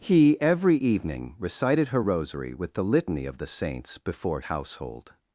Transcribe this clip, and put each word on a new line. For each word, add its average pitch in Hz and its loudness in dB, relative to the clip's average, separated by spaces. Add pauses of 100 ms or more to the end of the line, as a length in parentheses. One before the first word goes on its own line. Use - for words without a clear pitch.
He, 151 6
every 170 4
evening, 80 -2
recited 131 0
her 127 0
Rosary 76 -2
with 82 -8
the 95 -2
Litany 95 0
of 67 -8
the 71 -8
Saints 67 -8
before 82 -6
household. 65 -10 (220)